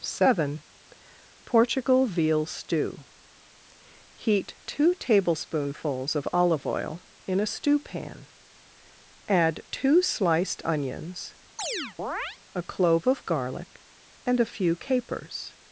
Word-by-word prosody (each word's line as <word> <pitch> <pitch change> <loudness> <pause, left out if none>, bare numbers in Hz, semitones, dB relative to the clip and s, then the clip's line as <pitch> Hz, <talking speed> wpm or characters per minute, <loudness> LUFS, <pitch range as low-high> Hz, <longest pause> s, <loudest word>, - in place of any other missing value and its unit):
Seven, 155 - +2 0.8
Portugal 255 +2 +4
Veal 155 -5 +1
Stew. - - -3 1.1
Heat 210 -4 0
two 330 +5 +3
tablespoonfuls 155 - 0
of 145 - -2
olive 175 -4 +3
oil 160 +3 -3 0.3
in 190 +1 +1
a 210 - 0
stew 290 +6 +2
pan; - - -10 1.0
add 170 -6 +3
two 290 +6 +5
sliced 180 - +1
onions, 155 +3 -4 1.2
a 180 - -1
clove 165 -2 +2
of 260 +1 +2
garlic 160 +2 -4 0.4
and 250 0 +2
a 235 - +5
few 175 -6 0
capers. 255 +2 -4
175 Hz, 100 wpm, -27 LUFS, 155-240 Hz, 1.2 s, two